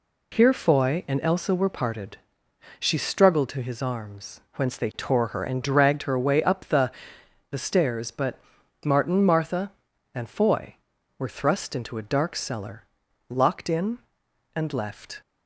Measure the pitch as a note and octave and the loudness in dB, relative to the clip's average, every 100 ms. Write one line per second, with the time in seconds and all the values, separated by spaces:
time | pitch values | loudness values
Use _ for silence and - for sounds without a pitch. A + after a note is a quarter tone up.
0 | _ _ _ - A#3+ C4 - C#3 C3 E3 | _ _ _ 4 4 4 2 4 2 -2
1 | - C#3 D#3+ F3 - F3+ F#3+ - A#2+ A2 | -2 -2 0 0 0 0 0 -2 -6 -4
2 | G2 - _ _ _ _ - - - D#3 | -12 -14 _ _ _ _ -20 -6 -4 -2
3 | - - F#3+ D#3+ C3+ C#3 B2 A#2 C3 A#2+ | -4 4 4 6 -2 -4 -8 -6 -4 -6
4 | G#2+ G2+ - - _ - C3 - A2 - | -10 -14 -16 -20 _ -4 -2 -2 -6 -4
5 | - B2+ A#2 G2 F#2+ C3 C#3+ C#3 C#3 D3 | 0 0 2 -2 -4 -4 0 4 4 2
6 | - B2+ C3+ C#3+ E3 - - D3 B2+ - | -2 -2 2 2 2 -2 0 2 2 -4
7 | - - _ _ _ C#3 - F#3+ C#3 A#2 | -20 -20 _ _ _ -8 0 2 2 -2
8 | A#2 - C3+ - _ _ _ _ D3+ C#3 | -6 -4 -6 -6 _ _ _ _ 2 2
9 | D#3+ F#3 G3 D#3+ D#3 F3 G3 _ _ _ | 2 2 4 4 2 -4 -6 _ _ _
10 | _ B2+ A2+ - G#3+ - - _ _ _ | _ -10 -10 0 2 2 -2 _ _ _
11 | _ _ C3 - C#3 F#3+ - C3 A2+ A2+ | _ _ -8 0 0 0 -4 -8 -6 -10
12 | G#2 C#3+ E3+ - - A#2 G#2 G#2+ _ _ | -2 -2 -2 -6 -8 -8 -8 -14 _ _
13 | _ _ _ B2+ C3 - - E3 G3+ A#3+ | _ _ _ 2 2 2 -4 -2 -2 -6
14 | _ _ _ _ _ D#3+ D#3+ C3 G#2 - | _ _ _ _ _ -4 -2 -2 -6 -8
15 | - - _ _ | -18 -18 _ _